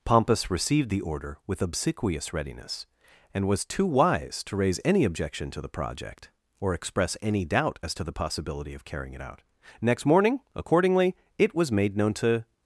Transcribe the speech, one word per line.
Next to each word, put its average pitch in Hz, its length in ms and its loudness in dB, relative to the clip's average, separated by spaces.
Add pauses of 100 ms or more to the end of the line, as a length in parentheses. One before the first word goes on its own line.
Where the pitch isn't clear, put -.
Pompous 113 440 4
received 135 400 0
the 98 120 0
order 73 440 -6
with 98 160 -4
obsequious 90 720 -2
readiness, 69 520 -8 (480)
and 98 140 0
was 98 180 2
too - 200 0
wise 139 580 2
to - 120 -8
raise 95 280 2
any 180 220 4
objection 80 460 -4
to 73 100 -8
the 69 80 -10
project, - 600 -8 (280)
or 95 140 0
express - 480 -2
any 104 240 0
doubt 123 360 0
as - 140 -8
to - 100 -6
the 78 100 -6
possibility 76 600 -6
of 71 120 -16
carrying 67 280 -8
it 65 80 -14
out. - 200 -14 (400)
Next 120 240 0
morning, 202 360 4 (140)
accordingly, 185 600 2 (220)
it 214 160 2
was 160 180 0
made 101 260 2
known 107 180 2
to 117 320 0 (200)